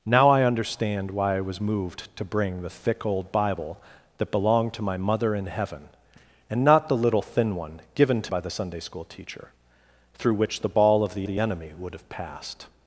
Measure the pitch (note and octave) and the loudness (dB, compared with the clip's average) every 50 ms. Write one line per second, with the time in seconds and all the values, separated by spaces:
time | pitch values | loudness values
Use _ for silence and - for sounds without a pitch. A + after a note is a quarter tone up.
0 | _ A2 A#2+ B2+ C3+ C#3 C#3 C3+ C3 B2 A#2+ A2+ G#2+ - - - A2+ G#2 G#2 G2+ | _ 4 6 6 8 8 6 6 4 4 2 0 -2 -4 -4 -4 -2 -2 -2 -2
1 | G2 F#2+ G2 G2+ G2 G2 F#2+ F#2+ G2 F#2+ F#2 F2+ G#2 G#2 G#2+ G#2 F#2 F2 - - | -4 -4 -2 -2 0 0 0 0 -2 -4 -4 -4 -2 -2 0 -2 -2 -4 -8 -12
2 | - - _ - G#2+ F2 - G#2+ G#2 F#2+ F2+ F2+ F2+ E2+ - - - A#2 A2 - | -16 -16 _ -10 -8 -4 -2 -2 -2 -2 -4 -6 -8 -10 -12 -4 -2 -2 -2 -2
3 | - A2 G2+ F#2+ F2+ F2+ - G#2+ G#2 G#2 F#2+ E2+ D#2 D2+ E2+ - - - - - | -2 -2 -2 -2 -4 0 0 0 2 2 0 -2 -6 -10 -10 -14 -18 -20 -20 -20
4 | _ _ _ _ G#2+ - - G#2 G2 G#2+ A2+ A#2 A2+ A#2 - - G#2+ G2+ F#2 F#2 | _ _ _ _ -4 0 0 0 4 4 4 4 2 0 -4 -4 -4 -4 -4 -2
5 | F#2+ G2+ A2 G#2+ A#2 A2 G#2 G2+ F#2+ F2+ D#2 G#2 G2+ - E2 D2 D2 - - _ | 0 0 0 0 0 -2 -2 -2 -4 -6 -4 -6 -6 -6 -8 -14 -16 -20 -20 _
6 | _ _ _ - - _ _ _ _ _ A2 A#2+ C3 D3 D3+ D#3+ D3+ - C#3+ A#2 | _ _ _ -20 -20 _ _ _ _ _ -2 2 6 6 6 6 6 0 0 2
7 | A#2 A#2+ A2 G#2 F#2+ - - B2 A#2 A2 G2 F2 D#2+ D2+ D#2+ E2 - _ _ - | 2 2 2 2 -2 0 0 0 2 2 0 -4 -6 -10 -12 -18 -20 _ _ 2
8 | - B2 B2+ A2+ G#2 - F#2+ F2+ F2 F2+ - - G2+ F2+ E2+ E2 - - - F2+ | 2 4 4 -2 -2 -4 -6 -4 -4 -6 -6 -6 -6 -6 -6 -10 -12 -10 -12 -12
9 | E2 _ - - F2 - - - - - _ _ _ _ _ _ _ _ _ _ | -12 _ -16 -16 -16 -16 -16 -16 -18 -20 _ _ _ _ _ _ _ _ _ _
10 | _ _ _ - - B2 A2 G2+ G#2+ - - - - G2+ - G#2+ G#2 G#2+ G#2+ G#2+ | _ _ _ -2 0 0 2 2 0 -2 0 -4 -4 0 4 6 6 6 6 4
11 | G#2+ F#2+ F#2 G#2 F#2+ F#2+ G2 G2 A2 A2 F#2+ E2+ D#2+ D#2 D2+ E2 F#2 F2+ E2+ F2 | 2 0 -2 -4 -4 -2 -2 -2 0 -2 -2 -6 -8 -12 -12 -10 -10 -10 -10 -12
12 | - _ - - F2 E2 - - - - - _ - - _ _ _ | -16 _ -10 -10 -10 -10 -10 -12 -14 -14 -14 _ -18 -20 _ _ _